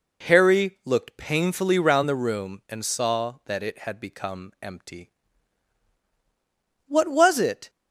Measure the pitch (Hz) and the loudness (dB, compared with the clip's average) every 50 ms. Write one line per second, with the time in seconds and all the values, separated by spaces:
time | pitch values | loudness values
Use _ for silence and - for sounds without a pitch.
0 | _ _ _ _ - - 170 180 185 190 190 196 196 190 _ _ _ 131 127 117 | _ _ _ _ 2 4 6 6 6 6 4 4 2 -2 _ _ _ -2 -2 -2
1 | - - _ - - - 151 156 170 180 175 - 190 190 185 185 165 156 143 139 | -2 -4 _ -20 -8 -4 -2 -2 -2 -2 -2 -4 -2 0 0 2 4 4 2 2
2 | 143 147 143 131 123 117 110 104 98 95 98 101 _ - 113 110 104 - - - | 2 0 -2 -2 -2 -2 -2 -4 -6 -8 -12 -16 _ -14 -12 -10 -8 -8 -4 -2
3 | 123 117 117 113 117 117 123 _ _ - 104 98 101 110 - - - 113 104 107 | -2 -2 0 -2 -4 -6 -10 _ _ -8 -6 -6 -6 -8 -10 -8 -12 -12 -10 -10
4 | 110 98 _ - - 98 95 92 92 98 _ _ - 101 92 85 _ - - 87 | -12 -14 _ -10 -10 -10 -10 -10 -14 -18 _ _ -14 -14 -14 -14 _ -18 -18 -18
5 | - _ _ _ _ _ _ _ _ _ _ _ _ _ _ _ _ _ _ _ | -18 _ _ _ _ _ _ _ _ _ _ _ _ _ _ _ _ _ _ _
6 | _ _ _ _ _ _ _ _ _ _ _ _ _ _ _ _ _ _ 277 311 | _ _ _ _ _ _ _ _ _ _ _ _ _ _ _ _ _ _ 0 0
7 | 320 349 269 302 330 370 359 262 185 123 101 _ - - _ _ _ _ | 0 2 4 6 6 6 6 2 0 -2 -2 _ -14 -20 _ _ _ _